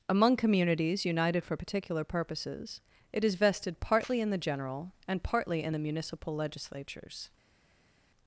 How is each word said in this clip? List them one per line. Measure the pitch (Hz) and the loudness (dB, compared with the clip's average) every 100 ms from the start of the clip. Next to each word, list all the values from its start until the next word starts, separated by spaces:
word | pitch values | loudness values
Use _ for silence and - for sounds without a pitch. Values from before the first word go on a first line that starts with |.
| - | 2
Among | 196 226 | 6 6
communities | 254 220 196 175 160 160 196 | 6 4 4 4 2 2 0
united | 175 165 165 170 | 0 2 2 0
for | - | -2
particular | 156 - 202 - 160 | -6 -2 -4 -2 -4
purposes, | 151 175 165 156 147 139 226 - _ _ _ | -2 -4 -4 -6 -6 -8 -10 -14 _ _ _
it | 214 | 0
is | 214 | 2
vested | 185 208 190 190 160 | 4 4 4 -6 -6
partly | - 220 220 247 | 2 2 4 0
in | 214 | 2
the | 190 | 0
general | 160 139 135 135 180 _ - | 0 -2 -4 -6 -10 _ -4
and | 190 | -4
partly | - 233 - 165 | 0 -2 0 -2
in | 160 | -2
the | 156 | -2
municipal | 151 156 - 160 - 151 | -2 -4 -6 -8 -6 -4
legislatures. | 151 151 - 139 139 - - - - _ _ _ _ _ _ _ _ _ | -4 -6 -12 -12 -12 -14 -14 -16 -16 _ _ _ _ _ _ _ _ _